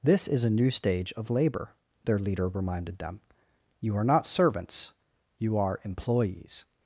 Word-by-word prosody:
"This 180 +6 +6
is 140 -4 +2
a 115 - +3
new 120 +4 +4
stage 90 -6 0
of 110 0 -9
labor," 135 +6 0 0.3
their 110 -2 +2
leader 95 -2 -1
reminded 90 -2 -5
them. 90 +5 -10 0.6
"You 110 -2 -2
are 105 - 0
not 145 +7 +5
servants 175 -5 +2 0.5
you 110 -1 0
are 95 -2 0
employees. 100 -3 -2
105 Hz, 160 wpm, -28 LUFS, 95-120 Hz, 0.6 s, This